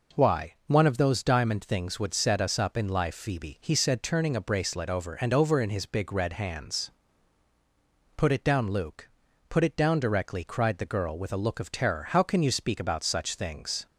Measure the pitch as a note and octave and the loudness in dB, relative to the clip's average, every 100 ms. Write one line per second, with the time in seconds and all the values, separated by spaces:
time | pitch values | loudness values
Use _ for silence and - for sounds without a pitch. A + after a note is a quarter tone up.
0 | _ - B2 E2 E2 _ - C#3+ D#3 B2 | _ 4 4 4 -4 _ 4 6 6 4
1 | C#3 B2+ - B2 A#2 G#2 - G2 F2+ - | 2 4 4 4 4 -2 -2 -4 -2 -4
2 | G2+ - A#2+ G2+ F#2+ - G2 A#2 G2+ F#2+ | -4 0 0 2 0 0 -2 0 0 0
3 | E2+ - - F2 D#2+ - - D3+ - B2+ | -2 -4 -8 -6 -8 -10 -2 0 2 0
4 | - E3 D#3+ A#2 F#2+ G2+ F2 F2+ E2 F#2 | 0 0 0 -2 0 -2 0 -4 -2 -2
5 | F2 E2 A#2+ B2+ D#3 D3+ G#2+ G2+ - A2 | -4 -4 0 2 4 2 2 -4 -2 -4
6 | G2+ G2 F2 E2 G2 D#2+ B1 - - _ | -2 -2 -2 -2 -6 -6 -8 -6 -6 _
7 | _ _ _ _ _ _ _ _ _ _ | _ _ _ _ _ _ _ _ _ _
8 | _ - D3+ C#3 - C#3 G#2+ G2 D#2 - | _ -2 0 2 2 0 0 -2 -4 -10
9 | - _ _ _ _ E3+ D#3+ - D#3 D#3+ | -20 _ _ _ _ 0 0 2 2 2
10 | B2 G#2 - F#2+ - - A2+ F#2+ G2 G#2 | 2 0 -2 -6 -6 0 0 0 -4 -2
11 | E2+ D#2+ F#2+ G2 G#2+ - - - A#2+ D#2+ | -2 -4 -4 -2 -2 -2 -8 -2 0 0
12 | D2+ F3 F#3+ F#3+ C#3+ - - G#2 F2+ D#2+ | 0 2 2 2 2 0 -2 -2 -2 -2
13 | - E2+ - - F2 D2 - - - | -2 -4 -4 -6 -8 -8 -8 -8 -8